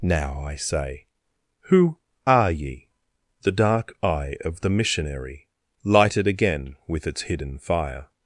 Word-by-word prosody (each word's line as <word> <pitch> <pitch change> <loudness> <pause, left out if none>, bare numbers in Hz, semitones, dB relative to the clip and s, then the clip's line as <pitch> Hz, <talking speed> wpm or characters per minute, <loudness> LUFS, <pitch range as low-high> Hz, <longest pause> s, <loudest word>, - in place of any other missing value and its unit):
Now, 75 -6 -1
I 75 +1 -8
say, 70 -1 -4 0.6
who 175 -4 +6 0.3
are 125 -8 +6
ye?" 70 -5 -8 0.5
The 100 - +2
dark 110 +3 +2
eye 70 -3 -1
of 80 +4 -6
the 100 - 0
missionary 75 - -2 0.4
lighted 105 0 +5
again 85 - 0
with 80 -2 -5
its - - -4
hidden 65 0 -6
fire. 70 -3 -4
80 Hz, 130 wpm, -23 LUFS, 70-105 Hz, 0.6 s, who